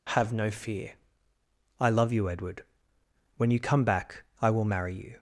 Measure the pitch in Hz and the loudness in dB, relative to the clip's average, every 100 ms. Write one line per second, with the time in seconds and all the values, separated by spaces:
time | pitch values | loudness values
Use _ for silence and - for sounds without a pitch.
0 | - 131 113 113 107 104 - 101 85 - | 0 0 0 -2 -4 -4 -8 -8 -10 -16
1 | _ _ _ _ _ _ _ _ 123 113 | _ _ _ _ _ _ _ _ 2 4
2 | 117 117 95 87 92 90 - _ _ _ | 2 2 -2 -4 -8 -10 -18 _ _ _
3 | _ _ _ _ 120 120 - 143 113 92 | _ _ _ _ 2 2 4 2 4 0
4 | - - _ _ 113 110 107 95 90 92 | -2 -18 _ _ 0 2 0 -2 -4 -8
5 | - - | -12 -16